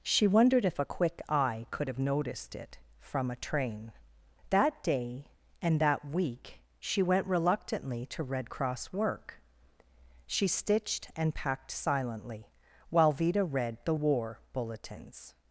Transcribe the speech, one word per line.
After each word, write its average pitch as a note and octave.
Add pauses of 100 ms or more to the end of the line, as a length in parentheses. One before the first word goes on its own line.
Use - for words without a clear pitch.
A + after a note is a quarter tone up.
She -
wondered A#3
if F3+
a -
quick -
eye B2
could C#3+
have B2
noticed C#3
it - (220)
from C3
a B2
train. A2+ (580)
That A#3
day B2+ (360)
and D#3+
that D3
week D3 (180)
she -
went F3+
reluctantly E3
to -
Red C3
Cross -
work; F#3 (880)
she -
stitched -
and D#3+
packed -
silently, A#2 (420)
while D#3+
Vida F3
read B2
the D#3+
war C#3 (120)
bulletins. A2 (160)